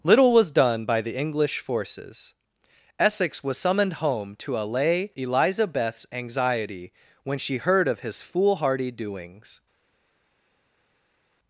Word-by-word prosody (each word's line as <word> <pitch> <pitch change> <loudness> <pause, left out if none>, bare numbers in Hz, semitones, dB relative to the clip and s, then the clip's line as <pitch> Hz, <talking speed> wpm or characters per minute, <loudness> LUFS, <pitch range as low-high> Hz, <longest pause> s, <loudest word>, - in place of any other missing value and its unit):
Little 245 - +7
was 225 -6 +6
done 120 -6 +2
by 115 -1 +1
the 115 +2 -7
English 150 +2 -1
forces. - - -6 0.6
Essex 210 -9 +2
was 135 -1 -1
summoned 190 +3 +2
home 120 -11 -3
to - - -5
allay 145 - 0
Eliza 135 - +1
beth's 115 - -3
anxiety 120 -7 -3 0.3
when 140 +1 -4
she 135 -1 -1
heard 185 +8 +2
of - - -2
his 115 -5 -3
foolhardy 150 -10 0
doings. 100 -4 -11
135 Hz, 120 wpm, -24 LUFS, 115-180 Hz, 0.6 s, Little